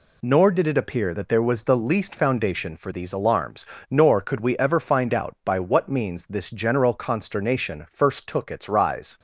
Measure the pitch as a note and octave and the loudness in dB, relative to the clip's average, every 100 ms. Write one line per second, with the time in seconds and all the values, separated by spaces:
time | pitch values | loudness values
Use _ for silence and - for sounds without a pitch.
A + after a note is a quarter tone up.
0 | _ _ B2 C#3+ G3 F3+ D#3 C#3 - B2+ | _ _ 2 6 6 4 2 0 -2 -2
1 | F#2+ E2+ F#2+ A2+ A#2 A#2 - B2 A2+ F#3 | -2 -4 0 2 2 0 2 2 2 -2
2 | - - C#3+ B2 G#2 F2 F2 D#2+ G2 F2+ | -2 -2 0 2 -2 -2 -8 -10 -10 -8
3 | F2 G2 G#2 G#2 B1 - - - - C3+ | -8 -2 2 2 -2 -12 -18 -20 -2 4
4 | D#3 G#2 - B2 A#2 A#2 C#3 E3 - C3+ | 6 4 0 -4 -2 0 0 0 2 0
5 | B2 A2+ - _ - F#2+ F#2 C3 - C3+ | 2 -2 -4 _ -4 -2 2 0 0 -4
6 | G#2 F2 - G2 - G#2+ A2+ C3+ B2 A#2 | -4 -6 -6 -8 -6 -4 -2 2 0 0
7 | - A2+ - G#2+ G#2 C3 - D#2 - - | -4 -4 -4 -4 -2 -2 -4 -8 -14 0
8 | C#3+ - - C#3 - D#2 - G#2 F2 A#1+ | 0 0 -6 -6 -6 -12 0 2 2 -2
9 | - - | -10 -14